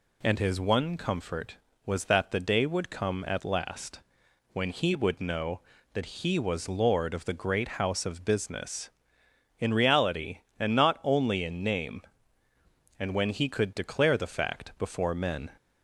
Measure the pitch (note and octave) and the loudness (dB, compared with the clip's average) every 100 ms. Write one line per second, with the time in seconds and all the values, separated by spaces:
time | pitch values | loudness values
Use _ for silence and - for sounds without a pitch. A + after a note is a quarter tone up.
0 | _ _ A2+ G#2 G2+ F#2 F#2 A#2 D#3 E3+ | _ _ 0 2 2 2 4 2 2 -4
1 | - F2+ - E2 - - _ _ - G2 | -2 -2 -4 -8 -8 -16 _ _ -4 -4
2 | - G2+ - G2 F2+ G#2+ C#3+ F3 F3+ - | 4 4 4 -2 2 2 2 -2 -6 -4
3 | G2 F#2 - F#2+ G2+ F#2+ - - - - | -2 -2 -2 -4 0 -2 -2 -10 -14 -16
4 | _ _ _ _ _ F#2 F#2 - E3+ F3 | _ _ _ _ _ -4 -4 0 0 2
5 | G#2 E2+ F2+ E2 D#2+ F2 _ - _ - | 0 0 -4 -2 -4 -6 _ -20 _ -8
6 | F2+ - F3 F#3 G2+ E2+ - F#2+ A#2 F#2 | -8 -4 0 0 0 -2 -4 2 4 4
7 | E2 E2+ - E2+ F#2+ F#2+ E2 - F#2+ F#2 | 0 -4 -6 -4 0 0 -2 -2 -2 -2
8 | F#2+ E2+ F#2 G#2+ - G1+ - - - _ | -6 -4 0 0 0 -10 -8 -10 -12 _
9 | _ _ _ _ _ _ A2+ A2 B2 D3 | _ _ _ _ _ _ 0 4 6 6
10 | G#2 E2 E2 F2+ _ _ G#2+ A#2 D3+ - | 4 0 -8 -12 _ _ 0 4 4 2
11 | C#3+ C#3+ B2+ F#2+ E2+ F2 G2+ G2 D2 G#1 | 0 2 2 0 0 -2 -2 -2 -4 -10
12 | - _ _ _ _ _ _ _ _ _ | -16 _ _ _ _ _ _ _ _ _
13 | C3+ G3 C#3+ - C#3+ - G2+ - F2+ - | -2 0 0 0 -2 0 -2 -2 -6 2
14 | D3+ C3 F2 - D#2+ - - - F#2+ - | 2 2 -2 -4 -4 -4 -14 -8 -6 -2
15 | F2 F2 F#2 D#2 C#2 - _ _ | -2 0 -2 -4 -8 -16 _ _